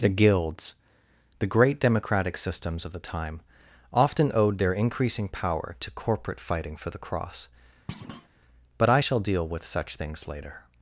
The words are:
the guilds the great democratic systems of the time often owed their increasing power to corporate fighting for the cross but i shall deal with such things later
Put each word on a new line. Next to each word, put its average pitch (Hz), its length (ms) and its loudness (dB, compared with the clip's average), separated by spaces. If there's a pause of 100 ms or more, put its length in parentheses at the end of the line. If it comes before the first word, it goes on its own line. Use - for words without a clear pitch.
the 107 80 4
guilds 95 680 4 (580)
the - 80 0
great 123 340 4
democratic 104 560 2
systems 85 500 -2
of 80 80 -10
the 87 140 -12
time 80 340 -8 (520)
often 143 400 2
owed 104 240 4
their 92 160 2
increasing 113 540 0
power - 520 -4
to - 120 -8
corporate - 480 -4
fighting 80 360 -4
for - 140 -8
the - 80 -10
cross - 520 -6 (1300)
but - 120 4
i 131 100 6
shall 135 220 2
deal 92 280 0
with 82 160 -6
such - 340 -4
things 78 300 -6
later 73 360 -12 (180)